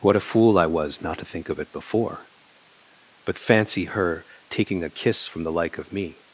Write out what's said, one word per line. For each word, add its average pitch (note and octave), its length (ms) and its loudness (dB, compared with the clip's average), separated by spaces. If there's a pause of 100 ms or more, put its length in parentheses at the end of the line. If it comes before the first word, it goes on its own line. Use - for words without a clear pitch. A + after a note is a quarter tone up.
What G2 140 6
a G2+ 40 4
fool A2+ 380 4
I E2+ 80 6
was D#2 340 -2
not D#2+ 200 -6
to - 60 -10
think - 220 -10
of D2+ 120 -6
it D2 120 -10
before. - 600 -4 (920)
But - 140 -4
fancy G#2+ 480 2
her E2+ 400 -2 (220)
taking F#2+ 340 -2
a D#2 80 -6
kiss - 380 -2
from E2 160 -8
the D#2+ 80 -2
like E2+ 260 -2
of - 140 -12
me!" F#2+ 420 -8